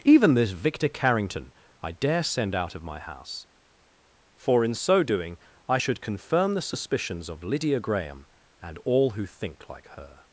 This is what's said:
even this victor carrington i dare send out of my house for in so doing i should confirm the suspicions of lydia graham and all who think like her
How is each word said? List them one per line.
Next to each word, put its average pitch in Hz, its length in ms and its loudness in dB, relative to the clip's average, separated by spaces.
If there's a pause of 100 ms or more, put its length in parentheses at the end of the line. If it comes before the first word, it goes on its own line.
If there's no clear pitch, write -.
even 254 300 8
this 117 180 4
victor 143 380 -2
carrington 104 600 0 (320)
i 82 80 -6
dare 151 320 -2
send 101 320 -2
out 87 200 -4
of 82 80 -12
my 78 160 -10
house - 480 -14 (880)
for 123 280 2
in 117 100 0
so 185 300 2
doing 90 340 -2 (320)
i 127 80 2
should 127 260 -2
confirm 175 540 -2
the 185 60 -4
suspicions - 680 -6
of 80 140 -12
lydia 139 360 -2
graham 80 480 -4 (340)
and 82 240 -12
all 131 260 2
who 101 140 -6
think - 440 -12
like - 200 -18
her 71 320 -18 (120)